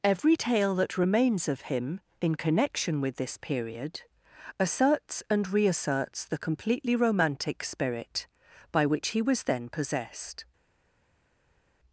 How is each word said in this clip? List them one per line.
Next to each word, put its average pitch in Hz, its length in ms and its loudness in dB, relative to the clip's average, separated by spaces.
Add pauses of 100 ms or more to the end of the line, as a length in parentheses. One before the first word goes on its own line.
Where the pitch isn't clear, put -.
Every 202 320 4
tale 208 420 2
that 185 220 0
remains 196 520 2
of 139 180 -4
him 135 320 -4 (220)
in 160 140 2
connection 160 680 0
with 135 140 -2
this - 200 -4
period 123 680 -6 (580)
asserts - 680 0
and 208 200 2
reasserts 185 760 0
the 151 140 -6
completely 226 560 -2
romantic 190 720 0
spirit - 640 -6 (420)
by 151 160 2
which 147 240 0
he 220 140 0
was 247 220 0
then 123 260 -2
possessed. - 760 -6 (1500)